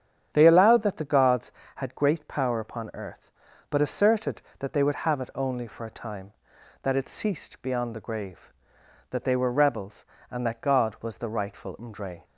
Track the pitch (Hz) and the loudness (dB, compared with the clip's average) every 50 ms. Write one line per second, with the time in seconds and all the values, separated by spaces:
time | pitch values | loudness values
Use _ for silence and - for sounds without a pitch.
0 | _ _ _ _ _ _ _ 147 156 165 165 175 196 220 240 233 202 208 - - | _ _ _ _ _ _ _ 6 8 8 8 8 6 6 4 4 2 -2 -4 -4
1 | 151 - 147 139 131 127 123 120 - - _ - - - _ - 139 123 - - | -4 2 2 4 4 4 2 0 -2 -10 _ -18 -20 -20 _ -8 -8 -8 -2 0
2 | 147 143 160 160 - - - 143 135 123 120 113 107 - - 120 110 101 - 104 | 2 2 2 0 -6 -8 -4 -2 -2 0 -2 -2 -4 -6 -8 -10 -8 -8 -10 -10
3 | 107 90 - _ - - _ _ _ - - - _ _ - 143 147 143 - - | -10 -10 -12 _ -20 -20 _ _ _ -20 -20 -20 _ _ 0 0 2 2 2 4
4 | 202 214 226 208 - 143 117 - _ - - _ - 135 - 147 139 143 143 - | 4 4 4 2 0 -6 -6 -6 _ -20 -10 _ -8 -2 0 2 2 2 0 0
5 | - 165 151 135 127 - _ - 135 131 127 123 120 113 - - 117 110 - - | -2 -2 -2 -2 -4 -8 _ -4 -4 -2 -2 -4 -6 -10 -10 -10 -10 -10 -10 -10
6 | - 113 107 98 95 98 _ _ _ _ _ - - - _ _ - 135 131 135 | -10 -8 -8 -8 -10 -14 _ _ _ _ _ -20 -20 -20 _ _ -4 0 0 0
7 | 131 - - - - - - - - - - _ - 135 127 123 123 120 110 110 | 0 0 -2 0 0 -2 -2 -2 -6 -6 -8 _ -4 -4 -2 -2 -2 -4 -6 -8
8 | - - 113 110 101 95 90 - - - _ _ _ _ _ _ _ _ - _ | -6 -6 -6 -4 -6 -8 -10 -16 -20 -20 _ _ _ _ _ _ _ _ -20 _
9 | _ _ - 123 - 131 127 127 127 123 123 139 147 143 120 113 98 101 - - | _ _ -6 -2 0 0 0 2 0 0 2 2 2 2 2 -2 -8 -8 -12 -16
10 | - _ - _ - _ 120 123 123 117 113 _ - 143 139 131 117 110 107 - | -18 _ -20 _ -18 _ -6 -2 -2 -2 -4 _ 0 2 2 4 2 0 -2 -6
11 | - 113 110 - 120 110 110 113 101 101 - - - 101 80 - 113 117 107 - | -8 -8 -6 -6 -8 -4 -2 -4 -4 -4 -8 -10 -10 -10 -10 -10 -12 -14 -10 -8
12 | 101 95 87 82 _ _ _ | -8 -8 -8 -12 _ _ _